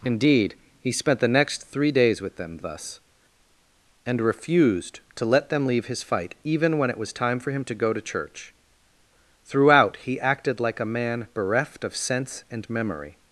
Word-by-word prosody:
Indeed, 125 -3 +3 0.2
he 125 -1 -3
spent 130 +1 +1
the 125 - +3
next 140 +4 +2
three 145 +2 +1
days 120 -8 +4
with 95 - -9
them 85 -2 -10
thus, - - -10 1.1
and 125 0 -1
refused 115 - +1
to 120 - -4
let 130 +5 +3
them 145 -3 0
leave 120 -2 0
his 125 -3 -5
fight 90 -7 -4
even 160 +1 +1
when 130 -3 +2
it 120 - -6
was 110 -1 -6
time 125 0 -1
for 140 - -5
him 135 -1 -4
to 125 -1 -7
go 110 0 0
to - - -4
church. - - -8 0.9
Throughout 140 +1 +6
he 130 +1 -4
acted 135 -1 0
like 115 0 -2
a 115 - -2
man 120 0 -4
bereft - - -1
of - - -6
sense 130 +1 -3
and 110 -4 -10
memory. 100 -11 -5
125 Hz, 180 wpm, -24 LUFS, 115-135 Hz, 1.1 s, Throughout